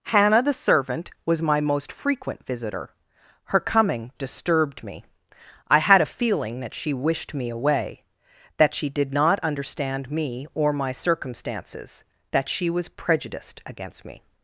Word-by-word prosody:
Hannah, 210 +1 +6
the 285 +3 +1
servant, 150 - +2
was 165 -1 +2
my 150 -2 +2
most 145 -1 -1
frequent 280 -2 -4
visitor. 120 -5 -6 0.6
Her - - +3
coming 165 - +1
disturbed 150 +1 +1
me. - - -12 0.6
I 150 - +7
had 190 +3 +7
a - - +2
feeling 150 - -2
that 120 -3 -8
she 150 -3 -2
wished 155 +4 -2
me 125 -4 -4
away: 135 +5 -1 0.5
that 150 -1 +5
she 145 - +1
did 140 -1 -2
not 155 +7 +3
understand 135 -3 -3
me 145 -3 -4
or 150 -1 +2
my 135 -2 -2
circumstances; 130 -3 -3 0.3
that 135 - +1
she 175 -2 +1
was 175 0 -1
prejudiced 165 -3 -3
against - - -8
me. - - -15
150 Hz, 150 wpm, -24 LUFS, 135-165 Hz, 0.6 s, I